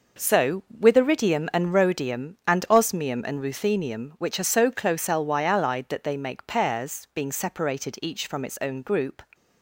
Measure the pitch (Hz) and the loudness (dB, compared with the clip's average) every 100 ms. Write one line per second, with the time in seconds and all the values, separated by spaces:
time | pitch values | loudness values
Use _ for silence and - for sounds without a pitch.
0 | _ - - 196 131 190 _ - 220 247 | _ -8 2 4 2 -2 _ 4 6 6
1 | 254 311 208 151 160 170 175 190 185 180 | 4 2 2 0 0 0 2 4 2 2
2 | 131 120 143 185 - 175 - 226 220 180 | -4 -4 -8 -4 0 0 6 4 4 -2
3 | 143 123 - 143 135 135 208 208 147 110 | -2 -2 -4 -4 -6 -2 0 0 -2 -6
4 | 131 160 165 - 185 233 240 - 202 165 | -8 -6 -4 -2 0 2 2 2 -2 -2
5 | - 160 147 147 156 202 139 127 131 - | 0 0 0 0 2 2 0 -2 -6 -6
6 | 147 139 135 127 - 233 175 113 135 - | -4 -4 -6 -10 -4 -2 0 -2 -6 -10
7 | - - 139 - 185 - 156 135 135 - | -8 -6 -6 -4 -6 -2 -4 -4 -8 -8
8 | 165 - - 143 131 - 139 131 127 196 | -8 -8 -8 -6 -8 -6 -6 -6 -2 -2
9 | 135 - - _ _ _ | -2 -8 -20 _ _ _